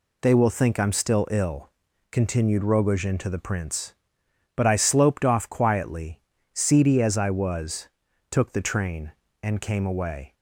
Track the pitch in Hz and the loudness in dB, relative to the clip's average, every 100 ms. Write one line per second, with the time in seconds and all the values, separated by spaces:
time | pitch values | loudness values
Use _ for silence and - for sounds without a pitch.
0 | _ _ 131 123 117 - 123 110 101 - | _ _ 2 4 4 2 0 2 -2 -2
1 | - 110 95 107 90 71 - _ _ _ | 0 0 0 -2 -2 -6 -14 _ _ _
2 | _ - 110 123 110 104 101 110 104 98 | _ -2 0 0 2 0 2 2 2 0
3 | 98 90 98 87 - 92 78 - - _ | -2 -4 -4 -8 -6 -6 -6 -10 -10 _
4 | _ _ _ _ _ - 113 107 - 135 | _ _ _ _ _ 0 2 2 2 4
5 | 147 - 131 117 - - 117 104 57 82 | 4 4 0 0 -2 -2 0 0 -4 -8
6 | 80 80 _ _ _ - - 147 139 131 | -10 -12 _ _ _ -6 2 4 6 4
7 | 113 104 101 95 95 85 80 - - _ | 2 0 -2 0 -2 -4 -6 -10 -14 _
8 | _ _ _ - 120 104 - 110 92 82 | _ _ _ -2 0 -2 -4 -4 -4 -6
9 | 78 _ _ _ 107 104 - 104 98 92 | -10 _ _ _ -6 -4 -4 -2 -2 -2
10 | 85 73 69 _ | -4 -8 -14 _